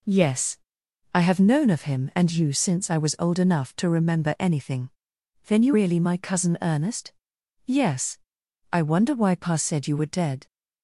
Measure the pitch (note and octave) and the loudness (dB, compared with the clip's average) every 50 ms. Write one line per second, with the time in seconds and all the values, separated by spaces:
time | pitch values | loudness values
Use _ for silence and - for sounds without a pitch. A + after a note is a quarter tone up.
0 | _ G#3+ F#3+ G3 E3+ C#3 C3 - - - - _ _ _ _ _ _ _ _ _ | _ 2 2 2 2 2 0 -2 -6 -6 -8 _ _ _ _ _ _ _ _ _
1 | _ _ - F3+ E3+ F3 F#3 F3+ F#3+ G3+ B3+ D4+ D#4 A#3 F3 C3+ - C#3+ C3+ C3 | _ _ 0 2 4 4 4 4 4 4 4 4 4 2 2 0 -2 -4 -4 -4
2 | C3 D3 _ F3+ F3 E3+ E3+ E3+ E3 D3 C#3 - - - F3 E3+ - - E3+ D#3 | -4 -4 _ 0 0 2 2 0 0 0 0 -2 -2 -2 -2 -2 -2 -2 -2 -2
3 | D3+ D3+ - - E3+ F3 F3 F3+ F3+ F#3 F3+ D3 C3 - _ - - F3 E3 E3 | -2 -2 -2 -2 -2 -2 0 2 2 2 2 0 -2 -6 _ -4 -2 0 0 2
4 | E3 E3+ E3 D#3+ D3+ D3+ D3+ _ - F3+ E3 C#3 - - C3+ B2+ B2+ C3 _ _ | 2 0 0 0 0 -2 -2 _ -2 -2 -2 -2 -4 -6 -8 -6 -8 -10 _ _
5 | _ _ _ _ _ _ _ _ _ - G#3 A3 A#3 C4+ C#4+ G#3+ G3+ F3 F3 E3+ | _ _ _ _ _ _ _ _ _ 0 2 2 2 4 2 2 2 2 2 0
6 | E3+ E3+ F3 F3+ - - F#3+ F3+ - F3 E3+ - - E3+ D#3 C#3+ D3+ G#3 B3 - | 0 0 -2 -4 -4 -4 -4 -2 0 -2 -2 -2 -2 -2 -2 0 -2 -4 -6 -8
7 | - - _ _ _ _ _ _ _ _ _ _ _ - B3+ C#4+ C4 F3+ C3+ B2+ | -14 -16 _ _ _ _ _ _ _ _ _ _ _ -2 -2 0 0 0 -2 -4
8 | - - - _ _ _ _ _ _ _ _ _ _ _ - F3 D#3+ D3 D#3 F3+ | -6 -8 -8 _ _ _ _ _ _ _ _ _ _ _ -2 -2 0 2 2 2
9 | A3+ C#4 D4 A#3 A3 F#3+ F3+ - - F3 E3 D3+ - - E3+ D3 C3+ D3+ D3 C#3+ | 2 2 0 0 2 0 0 0 -2 -4 -2 -2 -2 -4 -4 -4 -2 -4 -2 -2
10 | D#3 D3+ - F#3 F3 D3 C3+ C3+ - _ _ _ _ _ _ _ | -4 -4 -4 -4 -4 -4 -4 -8 -12 _ _ _ _ _ _ _